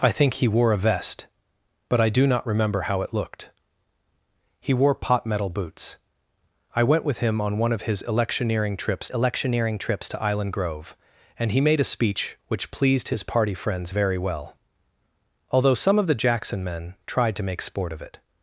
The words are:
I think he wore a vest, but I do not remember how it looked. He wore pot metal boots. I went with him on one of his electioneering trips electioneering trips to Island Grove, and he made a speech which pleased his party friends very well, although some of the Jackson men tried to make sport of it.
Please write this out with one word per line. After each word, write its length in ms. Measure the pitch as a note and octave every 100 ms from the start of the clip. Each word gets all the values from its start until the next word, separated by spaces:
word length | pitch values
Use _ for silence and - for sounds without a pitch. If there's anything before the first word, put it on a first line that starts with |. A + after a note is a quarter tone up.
I 80 | B2
think 240 | - C#3
he 120 | - A#2+
wore 260 | A2 A#2+
a 40 | G#2
vest, 500 | G#2+ F#2 - - - _ _ _ _ _ _
but 140 | A#2
I 80 | A2+
do 160 | A2+
not 220 | C#3 B2 A#2+
remember 340 | G#2+ G#2+ G2+
how 220 | - G2
it 100 | F#2
looked. 380 | A2 F2+ - - _ _ _ _ _ _ _ _ _ _ _
He 140 | -
wore 220 | B2+ C#3+
pot 320 | C#3 - B2 A2+
metal 220 | G#2 G2
boots. 480 | F2+ E2+ - - - _ _ _ _ _ _ _
I 60 | -
went 220 | A#2+ D#3
with 160 | D#3 B2+
him 200 | A#2 A2
on 200 | G#2 G#2
one 120 | A#2
of 120 | A2+
his 180 | - G#2
electioneering 760 | - A2 A#2 - A#2 A2 G#2 G2
trips 340 | - F#2+ -
electioneering 680 | A#2+ B2 - B2+ A#2+ A2+ G#2+
trips 320 | - G#2 -
to 120 | -
Island 300 | A2 G#2 G2+
Grove, 440 | G2 F2 D#2 D#2 - _ _ _ -
and 140 | A#2
he 80 | A2+
made 180 | D3 D#3
a 140 | C#3
speech 420 | - A2 F#2+ - - _
which 220 | A2 -
pleased 380 | - C3+ C3+ -
his 140 | -
party 320 | - A#2 G#2+
friends 380 | F#2 - F#2 F2
very 280 | G2 G2 F#2
well, 380 | F#2 D#2 C#2 - _ _ _ _ _ _ _ _ _
although 220 | C3 C3
some 260 | B2+ - G#3
of 80 | F3+
the 80 | B2+
Jackson 480 | B2 A#2 - G2+
men 300 | F#2 E2+ E2+ - -
tried 300 | - A#2 G#2
to 80 |
make 180 | G2 F2+
sport 300 | - - F2
of 100 | E2
it. 160 | D2+ - _ _